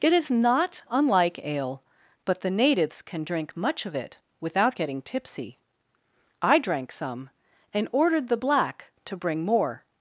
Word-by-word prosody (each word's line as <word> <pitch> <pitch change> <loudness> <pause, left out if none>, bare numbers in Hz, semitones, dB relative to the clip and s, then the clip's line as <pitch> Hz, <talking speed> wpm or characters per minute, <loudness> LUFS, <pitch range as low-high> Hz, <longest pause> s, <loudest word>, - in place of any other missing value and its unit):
It 315 - +5
is 335 -5 +3
not 255 +10 +3
unlike 195 -10 +3
ale, 135 -2 -4 0.4
but 185 -1 0
the 190 - -1
natives 210 - +2
can 165 -4 -7
drink 160 -2 -5
much 300 - -2
of 200 - -8
it 135 -3 -6 0.2
without 195 +10 +2
getting 140 - -4
tipsy. 255 - -8 0.8
I - - +7
drank 135 - -3
some, 130 +1 -8 0.4
and 210 +1 -1
ordered 310 0 +3
the 240 - +3
black 270 +5 0
to 195 - -8
bring 165 -3 -2
more. 225 +6 +1
195 Hz, 155 wpm, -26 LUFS, 160-260 Hz, 0.8 s, I